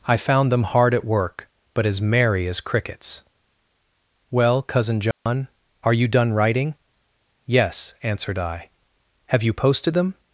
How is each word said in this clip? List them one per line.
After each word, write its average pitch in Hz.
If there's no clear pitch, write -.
I 120
found 135
them 123
hard 120
at 120
work, 107
but 110
as 101
merry 107
as 90
crickets. -
'Well, 123
cousin 113
John, 117
are 117
you 120
done 117
writing?' 113
'Yes,' 117
answered 101
I. 82
'Have 117
you 113
posted 139
them.' 180